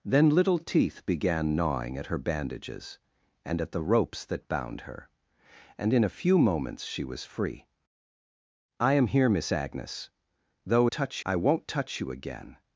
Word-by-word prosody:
Then 145 +3 +6
little 180 +4 +4
teeth 165 - 0
began 80 -4 0
gnawing 65 -6 -1
at 70 - -7
her - - -2
bandages 75 -6 -6 0.5
and 85 0 -2
at 80 - -5
the 85 - -3
ropes 110 +5 +1
that - - -6
bound - - -4
her, - - -14 0.7
and 105 +3 0
in 120 -3 +6
a 105 - +2
few 185 - +3
moments 80 - +1
she - - -5
was 65 -1 -8
free. - - -6 1.1
"I 130 +4 +4
am 140 -4 +5
here, 130 +1 +4
Miss 95 -7 +1
Agnes; 70 -2 -5 0.6
though, 120 +5 +5
touch, 140 -1 -3
I 95 -1 0
won't 145 - +2
touch 135 -3 -3
you 65 - -5
again!" 65 +2 -11
100 Hz, 165 wpm, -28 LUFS, -, 1.1 s, Then